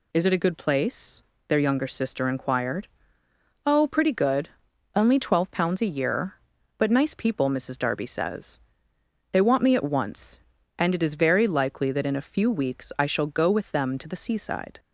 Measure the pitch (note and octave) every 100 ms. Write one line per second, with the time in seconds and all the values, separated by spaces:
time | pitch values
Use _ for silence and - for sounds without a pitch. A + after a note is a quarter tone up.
0 | _ E3 F3+ F3+ F#3 E3 - C#3 G3+ -
1 | - - _ _ _ D3+ C#3+ C3+ C3+ -
2 | C3+ - C3 C3 - B2+ B2 D#3+ - _
3 | _ _ _ _ _ _ D4 D4 D4+ -
4 | D#4 A#3 C#3 C#3 E3 _ _ _ _ G3+
5 | A3+ C4+ - F3 F#3 - E3+ F#3 A3 C#3
6 | B2+ A#2 F#3+ - _ _ _ _ G#3+ A#3+
7 | D4+ - A3+ - C#3 C3+ - B2+ A#2+ A2+
8 | - - F2 - - - _ _ _ _
9 | _ _ _ F#3+ G#3 C4 B3+ B3+ - C#3
10 | G#2 - - - _ _ _ - F3 F3+
11 | D#3+ D3 D#3+ F#3 A3+ D3+ C3+ - C3+ C3+
12 | C#3 C#3 - - A3+ F#3 C3 B2+ - -
13 | C#3+ - D3 D3+ E3 G#3 - D3 C3+ C3
14 | D#3 F#3 - A3 - C#2+ G1+ - _